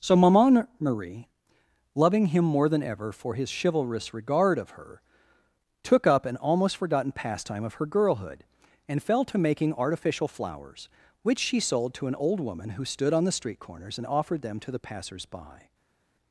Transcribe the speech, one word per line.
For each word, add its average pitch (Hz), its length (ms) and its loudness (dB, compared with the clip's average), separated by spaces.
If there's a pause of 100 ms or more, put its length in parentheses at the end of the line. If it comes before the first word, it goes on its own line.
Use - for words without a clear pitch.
So 185 120 6
Maman 214 520 8 (120)
Marie, 113 480 -4 (640)
loving 180 340 4
him 170 160 4
more 151 240 2
than 156 140 0
ever 107 300 -8
for 113 240 -8
his 131 200 -6
chivalrous 135 600 -2
regard 147 420 2
of 101 140 -8
her, - 320 -20 (800)
took - 240 4
up 139 180 4
an 123 120 -6
almost 175 400 0
forgotten 139 340 -2
pastime 107 520 -6
of 113 120 -8
her 151 100 -4
girlhood, 143 580 -2 (460)
and 143 140 -2
fell 240 220 0
to - 120 -4
making 156 380 0
artificial 151 520 -2
flowers, 76 640 -10 (320)
which 247 160 0
she - 220 -2
sold 127 340 -2
to - 140 -6
an 127 80 -4
old 180 240 -2
woman 107 320 -8
who 113 140 -8
stood 139 280 -2
on 165 120 2
the 185 60 0
street - 280 -6
corners 92 400 -12
and 117 80 -8
offered 151 340 -2
them 107 180 -8
to - 120 -10
the 127 80 -6
passers - 480 -12
by. 73 420 -18 (600)